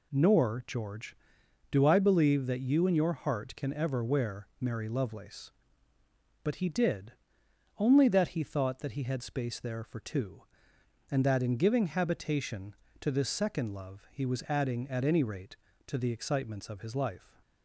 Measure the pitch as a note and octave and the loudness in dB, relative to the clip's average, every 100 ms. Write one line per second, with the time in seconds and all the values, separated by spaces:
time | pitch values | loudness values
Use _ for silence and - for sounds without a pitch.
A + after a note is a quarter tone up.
0 | _ C#3 E3+ G#3 A#2 A#2+ - A#2+ G#2+ G#2+ | _ 2 6 6 4 -2 -6 -8 -6 -10
1 | - - _ _ _ _ _ C#3+ C#3+ F#3+ | -14 -20 _ _ _ _ _ 4 6 6
2 | G3 F#3 D3 C#3+ B2+ B2+ C3 D3+ F#3 E3 | 6 6 4 4 0 -4 0 2 4 4
3 | D#3+ D#3 D#3 A2 B2 - C3+ C#3+ D#3 B2+ | 2 0 -2 -4 -6 -6 -6 -2 -2 -2
4 | A#2 C#3+ A2+ G2 - _ B2+ A#2 A2 B2 | 0 0 0 -6 -14 _ -4 -2 -4 -2
5 | B2+ G#2+ F#2+ - - _ _ _ _ _ | -2 -6 -12 -16 -20 _ _ _ _ _
6 | _ _ _ _ - - F3+ F#3+ A3+ G2+ | _ _ _ _ -6 -2 -2 2 0 0
7 | G#2 _ _ _ _ _ _ - A3 C#4 | -8 _ _ _ _ _ _ 0 6 8
8 | C4 F#3 F3 E3 D3 D3+ C3 C3 C#3 A2 | 8 4 2 -2 -2 0 -2 -2 -6 -4
9 | B2 C3 - - A#2+ - A#2+ A2+ A2+ A2 | -4 -6 -6 -6 -6 -6 -8 -8 -8 -12
10 | - D3 G2+ F#2 _ _ _ _ _ _ | -4 -4 -4 -10 _ _ _ _ _ _
11 | _ C3+ C3+ C3 B2+ A#2 F#3 A#3+ F3+ F3+ | _ 0 2 2 0 2 2 2 0 0
12 | E3+ E3+ - D3 - G2+ G2 - _ _ | -2 -2 -2 -4 -4 -10 -12 -16 _ _
13 | D3+ C3+ C3 - G#3 - A2+ G2+ F#2+ G2 | -2 -2 -2 -2 -4 -2 -4 -6 -12 -16
14 | _ - C3 B2 - D3 C3+ A#2+ C3 B2+ | _ -4 -2 -2 -2 -2 0 -2 -4 -2
15 | C#3 E3+ A#2 G2 F#2+ - _ _ - C3+ | 2 2 0 -4 -12 -20 _ _ -8 -4
16 | A#2+ A2+ - C#3+ A#2 G#2 - G2+ A2+ C3 | -2 -4 -4 -4 -2 -10 -10 -12 -8 -4
17 | B2+ F2+ _ _ _ _ | -4 -6 _ _ _ _